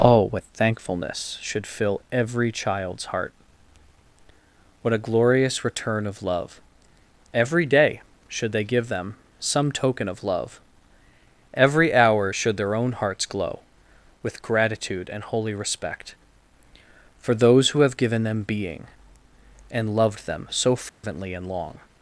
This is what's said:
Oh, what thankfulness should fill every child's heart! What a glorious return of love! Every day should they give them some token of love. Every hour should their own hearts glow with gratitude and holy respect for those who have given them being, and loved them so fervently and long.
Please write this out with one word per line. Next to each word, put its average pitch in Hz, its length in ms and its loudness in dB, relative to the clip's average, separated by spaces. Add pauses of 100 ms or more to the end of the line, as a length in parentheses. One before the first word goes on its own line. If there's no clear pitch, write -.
Oh, 117 280 8
what 101 100 -4 (140)
thankfulness - 840 -4
should - 260 -6
fill 101 320 -2 (100)
every 120 440 -2
child's 95 520 -6
heart! - 280 -6 (1500)
What 113 120 0
a 107 120 -2
glorious 123 600 2
return 107 420 -4
of 101 160 -10
love! 90 280 -4 (840)
Every 147 320 2
day 135 340 4 (300)
should 110 240 -4
they 107 100 0
give 120 240 0
them 101 280 -6 (260)
some 143 320 0
token 123 340 -2
of 92 160 -10
love. 92 380 -4 (920)
Every 143 400 4
hour 107 380 4
should 104 260 -2
their 104 180 -2
own 123 160 0
hearts 104 340 -4
glow 90 360 -6 (600)
with - 220 -8
gratitude 110 680 -2
and 104 120 -10
holy 110 320 -4
respect - 580 -8 (1040)
for 127 140 0
those 120 360 6
who 147 120 2
have 135 160 2
given 113 240 0
them 110 240 -2
being, 104 380 -6 (880)
and 107 240 -4
loved 110 320 0
them 78 240 -8
so 127 240 2
fervently 92 580 -12
and 90 140 -10
long. 87 320 -8 (220)